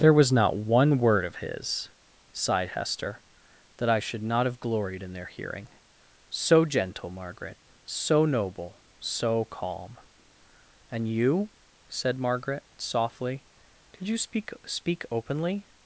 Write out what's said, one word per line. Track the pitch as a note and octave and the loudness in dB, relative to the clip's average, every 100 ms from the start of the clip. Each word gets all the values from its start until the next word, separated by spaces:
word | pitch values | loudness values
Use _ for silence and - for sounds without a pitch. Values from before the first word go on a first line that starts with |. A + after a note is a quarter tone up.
"There | D#3 | 8
was | D3+ C3 | 8 6
not | B2 G#2 | 6 4
one | F#2 G#2+ A#2 D3 C#3 | 2 2 4 6 6
word | A#2+ G#2 | 6 4
of | F2 | 2
his," | - - - - - - _ _ _ _ | -6 -8 -8 -6 -8 -10 _ _ _ _
sighed | - - F#2+ F2+ | -6 0 0 0
Hester, | - - - F#2+ G#2 _ _ _ _ _ - | -4 -6 -6 -8 -10 _ _ _ _ _ -4
"that | A#2 | 0
I | A2 | 0
should | - A2 | 0 -6
not | A2 A#2 B2+ | -2 0 0
have | A#2+ | -2
gloried | A#2+ A2 G2 F#2 | -2 -2 -2 -6
in | F#2+ | -10
their | F#2 F2+ | -10 -12
hearing. | - F#2+ F2+ G#2+ - _ _ _ _ _ | -10 -10 -10 -12 -20 _ _ _ _ _
So | - - E3 | -6 4 4
gentle, | E3 C3+ F#2+ - F2 | 4 0 -2 -6 -10
Margaret! | F#2 F2+ F2 F#2+ - _ _ | -10 -12 -12 -14 -14 _ _
so | - - - D#3 | -12 -10 2 4
noble! | D#3 B2+ G2 F2+ F2 - _ _ | 4 2 0 -4 -12 -14 _ _
so | - - A#2 A2+ A2 | -10 -2 0 0 -2
calm!" | - F#2 F2+ F#2 A#2+ - _ _ _ _ _ _ _ _ | -6 -8 -8 -12 -16 -20 _ _ _ _ _ _ _ _
"And | A#2 A2+ | -4 -2
you?" | A2+ B2 F3 G#3 _ _ _ _ | 2 2 2 -2 _ _ _ _
said | - B2+ B2+ | -4 -4 -2
Margaret, | B2+ B2 B2+ C#3 _ - | -2 -2 -4 -8 _ -12
softly. | - A#2+ A#2 - B2+ C3+ _ _ _ _ _ | -4 -2 -2 -4 -6 -6 _ _ _ _ _
"Did | - F#3+ | -10 -6
you | A3+ | -4
speak | - A3 G#3 - | -4 -6 -6 -16
speak | - - - F3 - | -12 -8 -4 -6 -4
openly?" | A#2 - D3 E3+ G3+ - _ | -6 -4 -4 -2 -4 -10 _